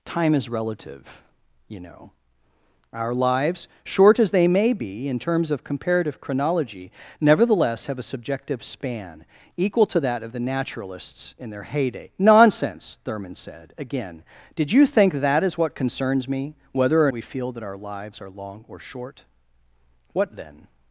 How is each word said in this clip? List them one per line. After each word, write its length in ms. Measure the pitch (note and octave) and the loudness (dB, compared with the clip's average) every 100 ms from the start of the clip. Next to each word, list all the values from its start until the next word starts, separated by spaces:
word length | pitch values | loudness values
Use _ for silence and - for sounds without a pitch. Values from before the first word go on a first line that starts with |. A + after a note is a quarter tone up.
Time 300 | - F3 D#3+ | -8 -2 2
is 140 | D3 A2+ | 0 0
relative, 720 | A2+ A2 A2 - C#2 - - _ _ _ _ _ | -4 -4 -8 -14 -16 -18 -20 _ _ _ _ _
you 120 | G#2 | -14
know. 320 | F2 - - _ _ _ _ _ _ _ _ | -14 -18 -20 _ _ _ _ _ _ _ _
Our 200 | A#2 A2+ | -8 -4
lives, 560 | B2 B2+ C3 D3 F3+ - _ | 0 0 2 -2 -4 -14 _
short 340 | - - G3 A3 | -6 8 8 8
as 120 | G#3 | 4
they 180 | F#3+ F3 | 4 4
may 240 | F#3 A3 | 4 2
be 340 | G#3 G#2+ G2+ C#3 | 0 -6 -6 -4
in 100 | B2 | -4
terms 320 | - E3+ D#3+ | 0 0 0
of 140 | C#3+ | -4
comparative 560 | - C#3+ - F3+ D#3+ - | -4 -6 0 0 0 -6
chronology, 720 | - C3+ C#3+ F3 B2+ G2 F#2 - - - | -4 -2 0 0 -2 -8 -16 -20 -20 0
nevertheless 640 | D3 D#3 A#3 G3+ B2+ A2+ | 6 6 6 4 2 -2
have 140 | - B2+ | -6 -8
a 40 | |
subjective 600 | - B2+ A#2 C3+ - B2+ | -6 -8 -6 -8 -6 -8
span 600 | - - C3+ A#2 F#2 D#2 - _ _ | -8 -10 -8 -8 -10 -16 -20 _ _
equal 300 | - G3+ A#3+ | -4 -2 2
to 160 | G#3 D#3+ | 4 2
that 220 | C3+ A#2+ | 0 -4
of 100 | A2+ | -6
the 60 | A#2+ | -6
Naturalists 960 | B2 C3+ C3 B2+ F#2+ F2+ - - - - | -4 -4 -6 -8 -12 -12 -16 -16 -18 -14
in 140 | A#2+ | -12
their 120 | G#2 | -12
heyday." 460 | G#2+ C#3+ C3 G#2 E2 - | -6 -2 -2 -4 -16 2
"Nonsense," 800 | G3+ G#3+ A#3 - A#2+ D#2+ - - | 6 8 8 4 -6 -6 -16 -12
Thurman 300 | - A2 F#2+ | -10 -8 -10
said, 380 | F2+ - D#2+ E2 - | -12 -14 -16 -18 -14
again. 460 | C3 C3+ F#2+ E2 - - - | -8 -6 -8 -14 -20 -20 -14
"Did 180 | - D#3+ | -6 2
you 120 | A#3+ | 4
think 280 | C#4 - F#3+ | 6 6 4
that 300 | D3 C#3 D3 | 2 0 2
is 140 | F#3 E3 | 0 0
what 180 | D#3+ | -4
concerns 520 | - C3 - C3 C3+ B2 | 0 -4 -2 -2 -2 -2
me 280 | C3+ C#3+ - _ | -6 -6 -12 _
whether 340 | C3 B2+ D#3+ | 0 2 4
or 60 | D3 | 2
we 100 | A#2+ | 0
feel 300 | - C3+ B2+ | -8 -8 -8
that 120 | A#2+ | -8
our 140 | G#2+ G2 | -10 -10
lives 420 | G2+ G2+ G#2 G#2 | -10 -10 -12 -14
are 120 | G2 | -16
long 340 | G2 G2 G#2 A2+ | -12 -12 -12 -16
or 120 | F#2 | -18
short?" 440 | - B2+ B2+ - _ _ _ _ _ _ _ _ _ | -14 -12 -12 -16 _ _ _ _ _ _ _ _ _
"What 240 | F3+ G3 | -2 -2
then?" 320 | G2+ D#2+ D2 F#2 _ _ | -4 -14 -18 -20 _ _